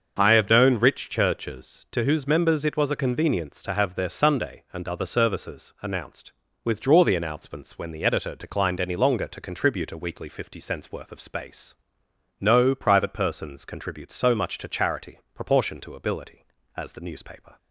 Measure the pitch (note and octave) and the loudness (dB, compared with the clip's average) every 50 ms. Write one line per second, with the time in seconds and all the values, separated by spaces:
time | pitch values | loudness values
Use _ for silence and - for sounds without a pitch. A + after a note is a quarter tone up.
0 | _ _ _ - G2+ G#2 A2+ A2+ G#2 - A2+ A#2 B2+ C3+ B2+ G#2 G#2+ C3+ - - | _ _ _ 4 6 6 6 6 6 6 6 8 8 6 6 6 4 4 2 2
1 | - - - A2+ G2+ F#2 E2+ - - - C#2 C2 - - - - - _ - - | -12 -6 0 2 2 2 2 -2 -6 -10 -10 -10 -12 -14 -14 -14 -14 _ -4 -2
2 | A#2 C3+ D3+ D3+ C3 C3+ D3+ E3 F3 E3 D#3+ D3 C3+ D3+ - D#3 D3 C3+ D3 - | 0 2 0 0 0 0 2 2 4 2 2 2 0 -2 0 0 -2 0 0 -2
3 | C#3 B2+ B2 B2 D#3+ D#3+ A#2 F2 D#2+ D2 - - - - F#2 G2+ G#2 F#2 F2+ - | 0 0 0 2 2 2 2 0 -2 -6 -10 -10 -6 -4 0 0 0 0 0 -4
4 | F#2 F2 - - D3+ D3+ D3 B2 E2+ C2+ C2 - _ _ - F2+ F2 F2+ F2 E2+ | -2 -2 0 2 2 4 4 2 -2 -6 -8 -18 _ _ -8 -6 -4 -4 -2 -2
5 | F#2 - - B2 A#2 A2+ G2 - - - - E2 - - _ _ - G2+ G2 F2+ | -2 0 2 2 2 2 2 -2 -4 -8 -8 -10 -12 -12 _ _ -6 -4 -4 -4
6 | D2 - _ - - - _ _ _ _ _ _ _ A#2+ A2 - - C3 D3 F3 | -6 -8 _ -16 -16 -16 _ _ _ _ _ _ _ -2 -2 0 4 6 6 8
7 | F3 A#2+ F#2+ E2+ E2 D#2 D#2 D2+ - - - D2+ C#2+ - - - E2+ E2 D#2+ D#2 | 8 6 4 2 0 -4 -6 -8 -10 -12 -12 -10 -10 -12 -10 -8 -8 -8 -6 -2
8 | E2+ A#2 - F#2+ - F2 D2 C#2+ - - - G2+ G2 F#2 F2+ F2 F#2 F2+ F2 F2+ | -2 0 0 0 -4 -6 -10 -10 -12 -6 -2 0 0 0 0 -2 -2 -2 0 0
9 | B2 C#3+ C3 G2 F2 E2 - - - - F2+ - - C#3+ A#2 F#2+ D#2+ - E2+ D#2+ | 2 2 2 0 -2 -6 -8 -12 -10 -10 -6 0 0 0 0 0 -4 -4 -6 -6
10 | E2 F2 - - E2 D2 - - E2 - - F2 - - F2+ D#2 D2 - - D2 | -6 -6 -6 -6 -14 -12 -10 -12 -12 -10 -8 -8 -4 -4 -4 -6 -6 -10 -10 -12
11 | C2+ - - - - - - F2+ D#2 B1+ - - - - - _ _ _ _ _ | -10 -12 -10 -8 -8 -6 -6 -8 -10 -8 -10 -8 -10 -10 -10 _ _ _ _ _
12 | _ _ _ _ _ _ _ _ F#2+ G#2 A#2 B2 B2 C3+ C3+ _ - A2+ G2+ F#2+ | _ _ _ _ _ _ _ _ 2 4 6 6 6 4 0 _ 4 4 4 4
13 | F#2+ F#2 - - G2 F2 - - - D2+ C#2 - - - - D#2 - F#2 D#2 D2+ | 4 0 -2 -2 -2 -2 0 -4 -6 -8 -8 -10 -10 -10 -10 -8 -8 -8 -10 -10
14 | D2 _ - - - B2+ A#2+ G#2+ F#2 - - - - - - - G#2 F2 D#2+ C#2+ | -10 _ -4 0 2 2 2 2 0 -4 -4 -10 -8 -8 -4 -2 -2 -2 -2 -4
15 | - - - _ _ _ _ - - - C3+ C3+ A2+ - - C#2+ - - C#2+ C#2 | -8 -16 -18 _ _ _ _ -12 0 2 2 2 2 0 -8 -10 -12 -14 -14 -6
16 | - G#2+ G2 D#2+ C#2+ - - _ _ _ _ _ _ _ _ E2 D#2 D#2 - - | -4 -4 -4 -4 -8 -14 -20 _ _ _ _ _ _ _ _ -8 -8 -8 -10 -10
17 | E2+ F2 D2 - - - D2 - _ - - _ _ _ | -10 -8 -8 -10 -12 -14 -18 -18 _ -20 -20 _ _ _